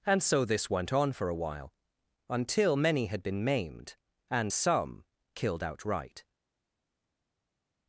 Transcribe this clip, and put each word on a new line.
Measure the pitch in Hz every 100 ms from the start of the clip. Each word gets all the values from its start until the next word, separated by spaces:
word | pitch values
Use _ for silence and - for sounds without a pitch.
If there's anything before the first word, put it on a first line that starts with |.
And | - 196
so | - 143
this | 117 107 -
went | 92 90
on | 135 143
for | 131 90
a |
while, | 85 80 73 67 _ _ _ _ _ -
until | 123 123 - 202
many | 139 160 151
had | 110 104
been | 98 98
maimed, | 117 135 82 58 58 - _ _ _
and | 123 107
some | - 175 151 73 53 - _ _
killed | - 117 85
outright. | 85 71 107 92 65 - _ _ _ _ _ _ _ _ _ _ _ _ _ _ _ _